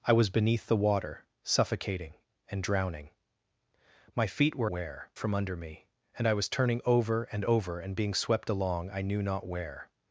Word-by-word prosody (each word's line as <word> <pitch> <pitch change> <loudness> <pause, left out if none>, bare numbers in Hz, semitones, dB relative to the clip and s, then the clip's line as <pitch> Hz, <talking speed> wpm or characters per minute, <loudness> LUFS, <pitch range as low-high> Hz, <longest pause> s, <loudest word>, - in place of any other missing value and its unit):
I 120 - +6
was 115 -3 +6
beneath 110 +3 +2
the 115 - +4
water, 105 -1 +1 0.2
suffocating 90 -5 0 0.4
and 100 -1 -4
drowning. 90 -6 -1 1.1
My - - +2
feet 145 +1 +2
were 115 -5 0
where 90 -4 -6
from 110 -1 -2
under 100 -2 -1
me, 80 -2 -12 0.3
and 115 -1 +1
I 110 - +5
was 100 -1 0
turning 125 -2 +2
over 115 -2 +4
and 105 -3 -3
over 95 -6 +1
and 95 +2 -7
being 105 -1 -1
swept 110 +4 +1
along 95 -3 -1
I 95 -1 -4
knew 100 +1 -1
not 95 -1 -2
where. 90 -5 -7
100 Hz, 180 wpm, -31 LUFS, 90-115 Hz, 1.1 s, I